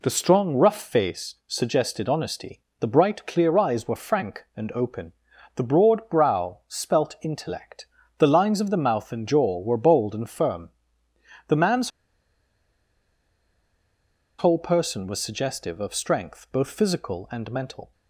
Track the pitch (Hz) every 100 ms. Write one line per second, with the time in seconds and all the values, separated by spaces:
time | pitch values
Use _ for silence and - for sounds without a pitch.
0 | 127 - - 190 190 127 190 - - 120
1 | 92 - - - _ - 123 139 117 -
2 | 117 156 113 - - - _ _ 117 131
3 | 196 214 - - 165 175 180 117 - 113
4 | - 208 104 - _ - 110 120 123 -
5 | 85 _ _ _ - - 120 151 220 226
6 | - 160 147 98 87 90 _ - - 160
7 | 151 - 160 151 - 85 - - - _
8 | _ _ 151 160 208 202 202 196 131 110
9 | - 117 107 147 117 90 101 117 151 156
10 | 107 107 113 - 151 87 85 _ _ _
11 | _ _ _ - - 151 175 247 240 _
12 | _ _ _ _ _ _ _ _ _ _
13 | _ _ _ _ _ _ _ _ _ _
14 | _ _ _ - 180 165 - 170 165 107
15 | 95 101 - 107 131 - - 87 101 -
16 | - 143 82 - - 127 135 - 214 170
17 | - 87 - 120 107 127 135 - - _